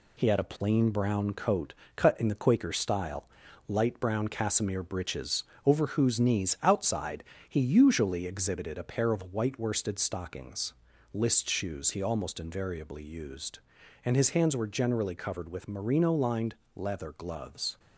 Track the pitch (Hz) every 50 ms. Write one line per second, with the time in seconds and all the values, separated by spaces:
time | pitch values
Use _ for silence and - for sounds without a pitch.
0 | _ _ _ - - 113 104 95 92 - - - 101 104 110 113 113 113 101 104
1 | 98 101 104 104 101 101 98 - - - 104 90 73 - - - - - _ -
2 | - 165 - - 120 110 104 - - 131 117 113 - 110 - - - - 107 98
3 | 90 78 73 69 - _ - - - - - - _ - 101 104 113 123 120 -
4 | - 117 107 107 107 107 - - 110 104 - - 107 98 95 92 90 - 95 92
5 | 90 - - 71 67 76 - - - - - - _ 139 147 156 156 135 - -
6 | 139 127 110 110 120 123 120 101 95 92 - - - 180 202 - - - - 76
7 | 76 78 - - - - - - - - - 147 127 123 156 233 277 277 - -
8 | 113 95 90 87 90 90 95 95 95 101 90 82 85 80 76 90 85 - - -
9 | 117 117 113 98 90 87 92 107 117 135 135 - 113 110 104 - - 110 101 -
10 | - - - 92 87 - - 67 64 62 - - - - - - _ - - -
11 | - _ - 101 113 113 - - - - 104 - - 90 78 69 69 - - 101
12 | 95 101 113 110 87 85 - - 82 82 80 95 95 95 87 80 76 76 73 76
13 | 76 76 80 82 78 69 67 69 - - - - _ _ _ - - - - _
14 | - 123 127 139 135 - - 170 165 160 139 123 113 104 98 - 127 117 123 113
15 | 104 95 87 - - 104 87 87 85 82 85 92 - - 101 101 101 113 135 160
16 | 170 165 165 151 131 120 117 113 113 113 - _ _ _ _ - 92 101 101 92
17 | - 78 73 - 85 85 82 76 65 64 - - - - - - _ - _